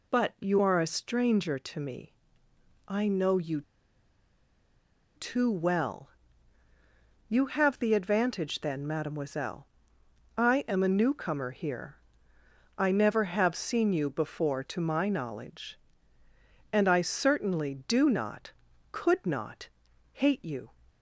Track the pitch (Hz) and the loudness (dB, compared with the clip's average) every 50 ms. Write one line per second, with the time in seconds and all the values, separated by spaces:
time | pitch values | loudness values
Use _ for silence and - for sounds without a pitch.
0 | _ _ - 240 214 - _ _ - 196 196 196 202 196 185 175 165 160 - - | _ _ 0 2 2 0 _ _ -2 2 2 4 4 4 4 2 2 0 -4 -8
1 | - - 233 240 247 240 226 208 - 170 143 131 _ - - 160 143 139 123 - | -6 -4 -2 0 2 4 2 2 2 0 -4 -4 _ -8 -8 -6 -6 -6 -8 -10
2 | - - _ _ _ _ _ _ _ _ _ _ _ _ _ _ _ - 196 202 | -14 -18 _ _ _ _ _ _ _ _ _ _ _ _ _ _ _ -6 -4 -2
3 | 208 208 196 190 185 190 190 185 165 165 160 147 147 _ _ _ _ _ _ _ | 0 0 2 2 2 2 2 2 0 -2 -4 -4 -4 _ _ _ _ _ _ _
4 | _ _ _ _ _ _ _ _ _ _ _ _ _ _ _ _ _ _ _ _ | _ _ _ _ _ _ _ _ _ _ _ _ _ _ _ _ _ _ _ _
5 | _ _ _ _ - - - 247 247 240 214 170 160 175 180 170 143 110 - - | _ _ _ _ -14 -6 -2 0 0 0 0 0 2 2 2 2 0 -2 -4 -8
6 | 139 - - _ _ _ _ _ _ - _ _ _ _ _ _ _ _ _ _ | -14 -20 -20 _ _ _ _ _ _ -20 _ _ _ _ _ _ _ _ _ _
7 | _ _ _ _ _ _ 214 247 269 247 - 285 302 285 254 - 247 226 220 208 | _ _ _ _ _ _ 0 0 0 0 0 2 2 2 2 2 2 2 2 2
8 | 180 - 208 214 240 254 - - 160 143 - - - 151 135 135 143 147 156 156 | 2 2 2 2 2 0 -2 -4 -6 -6 -6 -6 -4 -4 -4 -4 -4 -4 -4 -4
9 | 151 147 151 147 143 143 - 156 135 110 - - 143 _ _ _ _ _ _ _ | -4 -4 -6 -6 -8 -6 -4 -4 -4 -4 -6 -8 -16 _ _ _ _ _ _ _
10 | _ _ _ _ _ _ _ - 233 240 254 285 - - 202 190 190 190 190 196 | _ _ _ _ _ _ _ 0 2 2 2 2 0 0 0 2 2 2 4 4
11 | 220 262 277 - - - 156 143 131 123 131 - - 151 127 117 - 143 - _ | 4 2 2 -2 -4 -4 -4 -4 -4 -8 -8 -6 -6 -4 -4 -6 -8 -14 -16 _
12 | _ _ _ _ _ _ _ - _ _ _ _ - _ _ - 190 190 190 202 | _ _ _ _ _ _ _ -20 _ _ _ _ -20 _ _ -2 0 2 4 4
13 | 214 214 208 220 214 175 170 214 190 175 165 - - - - 233 220 208 190 156 | 4 4 4 2 -2 0 0 2 2 2 0 -2 -6 -2 0 2 2 2 2 2
14 | 147 143 - - 156 - - - 170 151 135 131 131 - - 180 170 160 156 156 | 0 0 0 -2 -2 -2 -2 -2 0 0 0 -2 -6 -6 -4 -2 -2 0 0 0
15 | 185 208 202 160 127 117 110 107 127 151 - - - - - _ _ _ _ _ | 0 0 -2 -2 -4 -6 -8 -10 -12 -14 -16 -16 -18 -18 -18 _ _ _ _ _
16 | _ _ _ - - - _ _ _ _ - _ - _ - 214 202 190 180 180 | _ _ _ -20 -20 -20 _ _ _ _ -20 _ -12 _ 0 2 4 4 4 2
17 | 175 - - - - 277 294 - - 196 180 160 151 139 139 135 131 - 226 247 | 2 -2 -4 0 2 2 2 2 0 -2 -2 0 -2 -4 -6 -8 -4 0 2 4
18 | 285 302 226 143 110 104 - - - - _ _ _ _ _ _ _ _ - - | 4 4 2 0 -2 -4 -8 -12 -18 -20 _ _ _ _ _ _ _ _ -14 -2
19 | - 339 359 - - 180 147 120 107 - - _ - - _ _ _ _ _ _ | 2 2 2 2 0 -2 -2 -2 -4 -8 -12 _ -20 -20 _ _ _ _ _ _
20 | _ _ _ - 262 285 269 - - 165 147 123 117 120 _ _ - _ _ _ | _ _ _ 0 0 0 0 0 -6 -8 -8 -8 -10 -12 _ _ -20 _ _ _